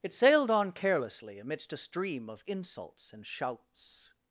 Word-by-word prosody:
It 190 -1 -3
sailed 275 +2 +8
on 205 -3 +4
carelessly 175 - -1
amidst 155 +9 -6
a - - -5
stream 170 - -2
of 110 -1 -13
insults 190 - -4
and 105 -1 -17
shouts. 120 +1 -4
175 Hz, 155 wpm, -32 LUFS, -, -, sailed